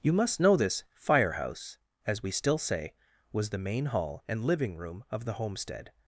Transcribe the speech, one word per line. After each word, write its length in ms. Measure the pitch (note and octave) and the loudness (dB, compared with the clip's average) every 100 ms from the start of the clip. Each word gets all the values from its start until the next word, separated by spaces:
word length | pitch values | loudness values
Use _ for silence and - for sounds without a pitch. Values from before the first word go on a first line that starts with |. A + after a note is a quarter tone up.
You 120 | D3+ | 2
must 260 | F3+ A#3+ - | 2 2 4
know 180 | F#3 F#3 | 6 6
this" 260 | G2 - - | 4 0 -8
firehouse" 800 | _ - D3 F#2 D2+ B1+ - - - _ _ - | _ 4 4 4 0 -6 -8 -14 -18 _ _ -4
(as 160 | G#2 | -4
we 80 | G2 | -4
still 260 | - C#3 D3+ | -2 0 0
say) 360 | - F2 D#2 _ _ _ _ | 0 -4 -4 _ _ _ _
was 200 | G#2+ G#2 | -2 -2
the 80 | G2 | -2
main 260 | F#2+ A#2 | -2 -2
hall 380 | C#3+ A#2 D#2 D2 - | 0 0 -2 -8 -6
and 160 | A2 | -2
living 320 | A#2+ E3+ A#2 | 0 0 -2
room 280 | E2 E2+ F2+ - | -4 -10 -10 -8
of 140 | A2 | -6
the 80 | A#2 | -6
homestead. 580 | G2+ A2 G2 - - A#2+ _ _ | -4 -4 -6 -8 -10 -12 _ _